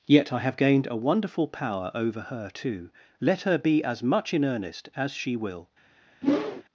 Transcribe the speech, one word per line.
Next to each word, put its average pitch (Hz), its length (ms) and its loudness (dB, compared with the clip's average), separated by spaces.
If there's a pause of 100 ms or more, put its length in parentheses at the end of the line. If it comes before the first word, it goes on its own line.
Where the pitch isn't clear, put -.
'Yet 143 260 6
I 120 60 -2
have 127 180 -2
gained 135 320 4
a 120 60 -4
wonderful 165 520 0
power 98 460 -6
over 113 280 -2
her, 110 300 -10
too, 95 380 -6 (300)
let 180 220 2
her 175 180 2
be 156 240 4
as 120 180 -4
much 151 320 0
in 151 100 2
earnest 117 520 -4
as 139 160 -4
she 131 240 -4
will! 107 340 -6 (1040)